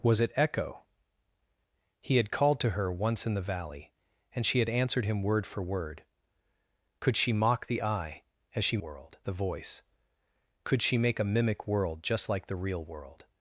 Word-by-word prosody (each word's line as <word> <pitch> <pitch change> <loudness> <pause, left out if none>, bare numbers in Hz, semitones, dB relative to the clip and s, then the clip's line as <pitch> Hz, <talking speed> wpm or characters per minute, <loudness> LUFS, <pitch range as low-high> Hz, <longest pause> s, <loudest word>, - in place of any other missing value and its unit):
Was 115 -2 +6
it 115 - +2
Echo? 150 +2 0 1.2
He 135 - 0
had 115 -4 +3
called 145 -1 +3
to 120 - +2
her 95 -2 -2
once 110 +6 +2
in 110 - -1
the 100 -1 -4
valley, 85 -6 -7 0.4
and 120 - +1
she - - +4
had 115 -2 +3
answered 125 0 +2
him 105 -1 -1
word 105 +1 0
for 100 - -7
word. 90 -4 -6 1.0
Could - - +1
she - - +5
mock 115 +2 +1
the 120 -4 -2
eye, 95 -8 -4 0.3
as - - +2
she - - +4
world - - -11
the - - -4
voice? 95 -1 -3 0.8
Could 130 -4 +1
she 125 - +5
make 120 -1 +1
a 110 - +1
mimic 110 +1 0
world 95 -6 -2
just 115 0 +3
like 100 -4 -3
the 95 - -5
real 90 -2 -5
world 75 -4 -15
105 Hz, 185 wpm, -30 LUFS, 95-115 Hz, 1.2 s, Was